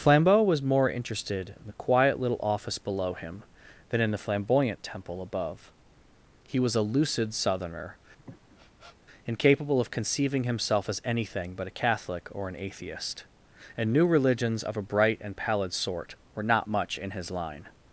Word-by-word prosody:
Flambeau 160 +9 +8
was 170 -9 +3
more 135 -1 +4
interested 105 -6 -4
in - - -18
the 105 - -14
quiet 130 +2 +4
little 125 -2 -1
office 105 -1 -2
below 95 -3 -3
him 90 +4 -11 0.5
than 115 - +2
in 115 - +3
the 105 - -1
flamboyant 105 +4 +1
temple 95 -1 -9
above. 90 - -6 0.9
He - - -3
was 125 -2 +2
a 110 - +4
lucid 115 -1 +1
Southerner, 90 -5 -3 1.3
incapable 140 +3 +4
of 120 - -1
conceiving 135 +3 0
himself 110 -4 0
as 105 0 -3
anything 100 -7 -3
but 95 - -6
a 95 - -11
Catholic 105 -7 -1
or 100 -1 -7
an 90 - -8
atheist; 95 +1 -7 0.5
and 115 -1 -1
new 155 +7 +6
religions 125 -8 +3
of 105 +1 -5
a 105 - -3
bright 105 +3 +3
and 100 -2 -10
pallid 100 -5 -1
sort - - -3 0.2
were 105 - -5
not 110 -1 +3
much 105 -1 -1
in 95 +1 -7
his 90 -3 -8
line. 80 -5 -7
110 Hz, 165 wpm, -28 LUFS, 95-125 Hz, 1.3 s, Flambeau